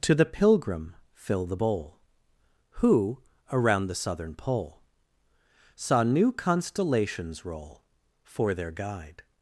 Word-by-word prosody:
To 160 Hz, -, +5 dB
the 160 Hz, +1 st, +6 dB
pilgrim 100 Hz, -, +2 dB, 0.2 s
fill 95 Hz, -3 st, -3 dB
the 95 Hz, +2 st, -5 dB
bowl, 95 Hz, -6 st, -3 dB, 0.8 s
Who, 130 Hz, -, +3 dB, 0.3 s
around 115 Hz, -7 st, +3 dB
the 90 Hz, -, -7 dB
southern 85 Hz, -3 st, -5 dB
pole, 110 Hz, -, -5 dB, 0.9 s
Saw 120 Hz, -2 st, +2 dB
new 170 Hz, -, +4 dB
constellations 130 Hz, -, -1 dB
roll, 80 Hz, -4 st, -12 dB, 0.4 s
For 105 Hz, -3 st, -2 dB
their 90 Hz, -2 st, -7 dB
guide. 85 Hz, -3 st, -10 dB
100 Hz, 115 wpm, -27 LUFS, 85-130 Hz, 0.9 s, the